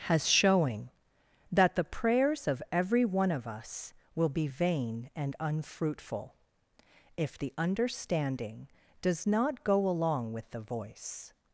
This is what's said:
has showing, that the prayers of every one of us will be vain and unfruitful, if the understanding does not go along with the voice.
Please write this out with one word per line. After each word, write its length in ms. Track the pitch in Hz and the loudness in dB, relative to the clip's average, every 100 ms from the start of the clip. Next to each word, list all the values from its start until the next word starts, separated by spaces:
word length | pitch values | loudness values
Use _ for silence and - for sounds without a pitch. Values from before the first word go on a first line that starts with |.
has 260 | - 165 - | 2 2 4
showing, 600 | - 196 190 143 107 123 _ _ _ _ _ _ | 4 6 6 4 -2 -10 _ _ _ _ _ _
that 240 | 185 185 | 4 4
the 80 | - | 4
prayers 640 | 160 - 233 247 277 302 - | -4 -2 2 4 2 0 -2
of 160 | 127 - | -4 -2
every 320 | 175 185 240 | -2 2 2
one 280 | 240 185 190 | 2 2 2
of 140 | 147 | 0
us 480 | 113 107 - - - - _ | -4 -10 -12 -14 -16 -20 _
will 140 | - 160 | 0 0
be 180 | 143 151 | 2 -2
vain 640 | 131 175 160 120 113 127 - | 0 0 0 -2 -4 -8 -6
and 200 | 139 - | -6 -4
unfruitful, 960 | 156 156 151 - 156 147 - 104 107 _ _ _ _ _ _ - _ - | -4 -4 -6 -4 -4 -4 -8 -8 -8 _ _ _ _ _ _ -20 _ -4
if 220 | 151 - | -4 -4
the 140 | 139 - | -8 -2
understanding 1080 | 170 196 240 - - 165 143 131 110 113 139 _ _ _ | -2 0 -2 -4 -2 0 0 -2 -6 -10 -18 _ _ _
does 260 | 185 170 208 | -2 0 0
not 360 | 214 269 262 | 2 0 -2
go 240 | - 196 190 | 2 2 2
along 460 | 175 165 143 113 | 2 0 0 -2
with 180 | 113 - | -6 -8
the 100 | 117 | -10
voice. 760 | 107 117 104 - - - - _ _ | -6 -6 -6 -12 -14 -14 -18 _ _